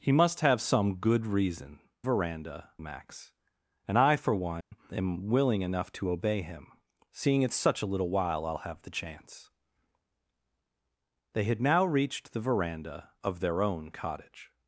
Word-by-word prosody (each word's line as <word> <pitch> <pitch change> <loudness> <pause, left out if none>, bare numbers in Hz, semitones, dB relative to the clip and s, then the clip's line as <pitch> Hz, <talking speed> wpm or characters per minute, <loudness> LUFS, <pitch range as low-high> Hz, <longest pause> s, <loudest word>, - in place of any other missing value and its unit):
"He 135 - +2
must 170 +4 +5
have 135 -6 +5
some 100 -3 +2
good 110 +4 +2
reason," 90 -8 -2 0.2
veranda 85 -10 -3
Max, 75 -1 -13 0.5
"and 100 +4 +2
I 140 +4 +7
for 130 - 0
one 85 -4 -6
am 95 0 -3
willing 120 -2 +3
enough 90 +1 -3
to 95 - -5
obey 100 +4 0
him, 85 -3 -13 0.4
seeing 135 -1 +2
it's 130 - 0
such - - +2
a 105 - -3
little 95 -2 -1
while 85 -4 -1
I'll 80 -2 -5
have - - -9
the - - -14
chance." - - -9 1.8
They 105 - 0
had 115 +1 0
now 160 +8 +5
reached 140 -6 -1
the 115 - -4
veranda 85 -10 -3
of 95 -3 -4
their 90 -1 0
own 85 -7 -2
cottage. - - -10
100 Hz, 155 wpm, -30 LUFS, 85-125 Hz, 1.8 s, I